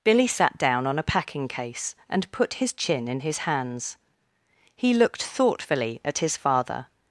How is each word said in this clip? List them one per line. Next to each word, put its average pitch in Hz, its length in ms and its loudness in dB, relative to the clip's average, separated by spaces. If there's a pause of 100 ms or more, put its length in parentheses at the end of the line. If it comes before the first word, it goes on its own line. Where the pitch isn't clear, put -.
Billy 240 240 6
sat - 300 2
down 127 300 2
on 139 100 0
a 156 60 -2
packing 143 440 -2
case - 480 -8 (140)
and 185 220 -2
put - 240 -2
his 254 180 -2
chin 123 340 -2
in 127 140 -4
his 151 180 -4
hands. 127 580 -4 (760)
He 247 180 2
looked 233 280 4
thoughtfully 131 840 -2
at - 160 -4
his 160 180 -2
father. 127 500 0 (220)